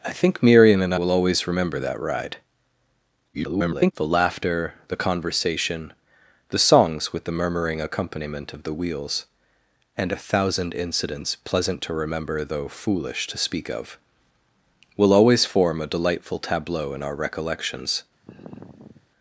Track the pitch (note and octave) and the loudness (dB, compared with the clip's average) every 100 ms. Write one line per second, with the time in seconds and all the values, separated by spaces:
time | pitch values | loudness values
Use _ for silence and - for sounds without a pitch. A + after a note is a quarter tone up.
0 | - - F3+ - A#2+ A#2 A2 F#2+ F#2 F2+ | -10 0 0 4 8 10 10 8 4 2
1 | F2 F2+ F2+ F2 - F2+ F2+ C#2 C2 A1+ | 2 4 4 0 -2 -2 -2 -2 -4 -4
2 | D2+ B1+ C2 - _ _ _ _ _ _ | -4 -4 -6 -14 _ _ _ _ _ _
3 | _ _ _ - - F2+ F2 D#2+ F#3 - | _ _ _ -10 -4 -2 -2 0 0 0
4 | D#2 E2+ F2 - F#2 E2+ E2 - - F2+ | 0 2 2 0 -2 -2 -4 -10 -10 -4
5 | F#2+ F2+ E2+ - F2+ D#2+ - E2 D#2+ - | -2 -2 -2 -2 -2 -2 -4 -6 -10 -18
6 | _ _ _ _ _ - - C#3+ F2+ D2+ | _ _ _ _ _ -2 6 6 6 0
7 | - E2 - E2+ F2 E2+ E2 D#2 D#2 - | -6 -6 -4 -2 -2 -2 -2 -4 -4 -4
8 | E2+ D#2+ D2+ D2 C#2+ - D#2 D#2 F2 D2+ | -6 -6 -8 -8 -10 -10 -8 -4 -4 -4
9 | C#2+ - - _ _ _ _ _ _ - | -6 -8 -10 _ _ _ _ _ _ -6
10 | F#2 G2 - G2+ G2 F#2 F2 - F2 - | -6 -6 -2 0 0 -2 -4 -6 -4 -4
11 | - D2 - - - F#2 F2 F2 - D#2+ | -6 -6 -8 -10 -2 -2 -2 -4 -6 -4
12 | D#2 D#2+ D#2 D#2 C#2+ D2 C#2 - - F#2+ | -4 -4 -4 -6 -4 -6 -8 -6 -2 -2
13 | C2 - - - - E2 - A1+ - - | -2 -8 -8 -6 -4 -6 -6 -10 -10 -18
14 | _ _ _ _ _ _ _ _ _ - | _ _ _ _ _ _ _ _ _ 4
15 | G2+ G2 A#2 A#2+ - G2 F2 D#2+ D#2 F2 | 6 8 8 6 2 2 2 0 -4 -2
16 | F2 E2+ - F2 - E2 D#2 E2+ C#2+ C2+ | 0 -2 -6 -8 -4 -4 -2 -6 -4 -6
17 | C#2+ D2 D2+ - D#2+ E2 - B1+ C2 - | -8 -6 -6 -6 -6 -6 -8 -8 -6 -6
18 | - _ - - G1+ - - - G1+ - | -8 _ -20 -20 -20 -18 -20 -20 -20 -20
19 | _ _ | _ _